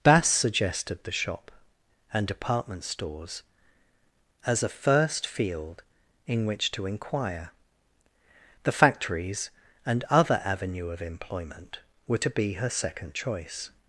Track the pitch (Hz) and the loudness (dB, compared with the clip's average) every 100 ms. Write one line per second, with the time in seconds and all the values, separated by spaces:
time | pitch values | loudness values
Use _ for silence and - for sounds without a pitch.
0 | 143 160 - - 120 - 95 - - 90 | 8 8 6 2 2 2 0 -2 -6 -8
1 | - - - 85 - - _ _ _ _ | -6 -4 -4 -6 -12 -20 _ _ _ _
2 | _ 110 101 98 - 120 - 90 - - | _ -2 -2 -4 0 -2 -2 -10 -8 -6
3 | 85 76 82 - _ _ _ _ _ _ | -8 -8 -12 -14 _ _ _ _ _ _
4 | _ _ _ _ - 117 113 - - 139 | _ _ _ _ -2 0 0 0 4 6
5 | 156 - - - 101 82 78 87 _ _ | 4 -2 -6 -2 -2 -2 -8 -14 _ _
6 | _ _ - 117 110 104 - - 95 104 | _ _ -2 0 0 -2 -4 -4 -4 -4
7 | - 147 113 85 80 _ _ _ _ _ | -4 -2 -2 -6 -10 _ _ _ _ _
8 | _ _ _ - - - - - 147 - | _ _ _ -20 -20 -4 -4 6 6 6
9 | - 85 90 101 - _ _ _ - 120 | -4 -4 -4 -6 -8 _ _ _ -2 -2
10 | - 147 160 - 98 95 95 90 85 85 | 6 6 6 2 2 -2 -4 -4 -6 -6
11 | 85 85 - 92 80 - 87 - _ _ | -8 -8 -8 -8 -8 -12 -16 -18 _ _
12 | - 117 139 120 104 90 120 - 85 - | -2 0 0 0 -2 -2 -4 -2 -4 -6
13 | 87 - - 98 80 - - _ | -10 -6 -6 -6 -8 -12 -14 _